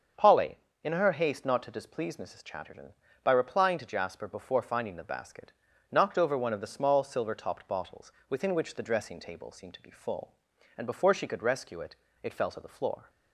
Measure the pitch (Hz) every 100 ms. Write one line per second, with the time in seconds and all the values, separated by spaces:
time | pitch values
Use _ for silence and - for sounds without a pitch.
0 | _ - 208 156 76 - _ _ 151 165
1 | 202 151 160 131 135 123 - 107 - -
2 | 170 - 90 - - 76 76 78 69 _
3 | _ _ 135 127 127 196 190 175 113 101
4 | 92 - 104 107 - 127 - 120 110 85
5 | 73 65 62 - - _ _ _ _ 135
6 | 196 185 165 139 120 104 104 - 139 143
7 | 135 131 110 107 95 87 - 95 90 -
8 | - _ _ 139 196 170 - - 110 113
9 | - 85 - 85 58 - 90 - - -
10 | - 98 - _ _ _ _ - 117 117
11 | 185 190 - 98 113 131 - 85 76 -
12 | _ _ 117 - 95 - - - 123 -
13 | - _ _